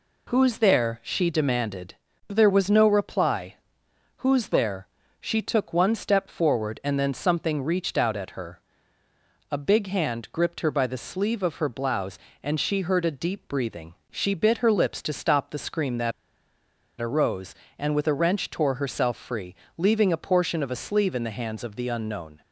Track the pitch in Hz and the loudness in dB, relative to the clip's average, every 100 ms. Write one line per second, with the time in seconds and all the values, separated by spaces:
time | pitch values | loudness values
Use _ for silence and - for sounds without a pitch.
0 | _ _ - 247 262 - 208 139 117 113 | _ _ -2 2 2 4 4 4 2 -4
1 | - - 170 160 143 123 113 92 90 - | -8 -2 0 2 2 0 -2 -6 -12 -18
2 | _ _ - 202 214 196 185 208 214 208 | _ _ -4 4 6 6 4 6 6 4
3 | 202 - 156 107 92 - _ _ _ _ | 0 0 2 0 -4 -16 _ _ _ _
4 | _ _ 262 269 - 151 113 95 - _ | _ _ 0 0 2 0 0 -4 -12 _
5 | _ _ - 220 208 220 - 170 190 220 | _ _ -4 -4 0 -2 0 0 2 0
6 | - 196 - - 160 120 107 120 143 139 | 2 0 0 0 2 2 -2 -4 -2 0
7 | 139 135 185 170 160 151 135 180 - - | -2 0 0 0 0 -2 -2 -2 -2 0
8 | 120 104 92 - 87 87 _ _ _ _ | 0 -2 -6 -10 -10 -12 _ _ _ _
9 | _ _ _ _ _ 147 143 214 190 190 | _ _ _ _ _ -6 2 2 2 -2
10 | 143 117 - - 170 - 160 139 127 123 | -2 -4 -6 -2 -2 0 -2 0 -2 -4
11 | - 180 208 226 180 - 147 120 135 113 | -8 -4 -2 0 -4 -2 -4 -2 -2 -2
12 | 95 - - _ 147 151 - 196 175 185 | -4 -10 -20 _ -4 -2 -2 -2 0 0
13 | 165 139 175 196 _ 139 120 87 80 - | 0 -2 -6 -6 _ -4 -4 -6 -14 -18
14 | _ - - 180 214 226 233 202 131 - | _ -6 -4 2 2 2 2 2 0 -2
15 | - 147 - 147 - 147 - - 143 120 | -8 -4 2 2 0 -10 -6 -4 -2 -2
16 | 117 - _ _ _ _ _ _ _ - | -4 -6 _ _ _ _ _ _ _ -6
17 | 117 143 135 95 95 - - - 151 147 | -2 0 0 -2 -8 -16 -20 -6 -2 0
18 | 151 143 170 196 - - 143 127 139 - | 0 2 0 0 -4 -2 -2 0 -4 0
19 | 127 120 - 117 92 - - - 190 214 | -2 -2 -6 -6 -6 -14 -20 0 0 4
20 | 196 165 - 180 175 165 131 123 - 208 | 2 0 2 0 2 -2 -4 -6 -2 0
21 | 196 127 117 107 117 110 117 107 123 117 | 0 -2 -4 -4 -6 -6 -8 -6 -4 -4
22 | 110 101 78 76 _ | -4 -6 -8 -16 _